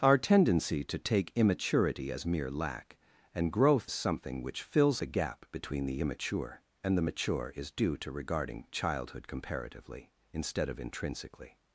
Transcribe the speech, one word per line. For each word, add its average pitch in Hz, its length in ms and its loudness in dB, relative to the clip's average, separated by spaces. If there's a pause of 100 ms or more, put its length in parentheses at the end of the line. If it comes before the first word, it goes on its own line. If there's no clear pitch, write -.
Our 135 160 8
tendency 107 640 4
to - 140 -6
take 98 380 0
immaturity 92 760 2
as 69 140 -6
mere 80 240 0
lack, 69 480 -6 (380)
and 85 180 0
growth 131 380 4
something 67 520 -2
which 64 200 -8
fills 143 380 2
the - 60 -4
gap 69 460 -4
between 71 340 -4
the 67 140 -2
immature 73 640 -4 (240)
and 95 120 2
the 85 80 2
mature 69 520 -2
is 69 160 -8
due 82 260 0
to - 140 -10
regarding 67 580 -6
childhood 71 560 -4
comparatively, 62 840 -10 (200)
instead 78 380 -4
of 64 80 -8
intrinsically. - 800 -10 (180)